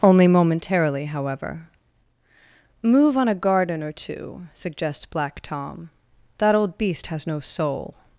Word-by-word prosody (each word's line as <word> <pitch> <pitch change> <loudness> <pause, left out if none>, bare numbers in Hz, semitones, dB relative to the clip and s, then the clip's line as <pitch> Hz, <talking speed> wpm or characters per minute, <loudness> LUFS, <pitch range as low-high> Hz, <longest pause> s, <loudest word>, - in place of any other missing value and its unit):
Only 185 -2 +9
momentarily 165 -4 +3
however. 150 +2 -7 1.1
"Move 270 +5 +5
on 260 -2 +3
a 215 - +2
garden 185 -4 +1
or 150 - -6
two," 175 +3 -10
suggests 155 -3 -6
black 145 -3 -5
Tom; 160 +4 -10 0.5
"that 210 0 +4
old 210 -5 +1
beast 190 -9 -2
has 155 -4 -7
no 155 -2 -4
soul." 145 -1 -4
170 Hz, 130 wpm, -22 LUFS, 150-190 Hz, 1.1 s, Only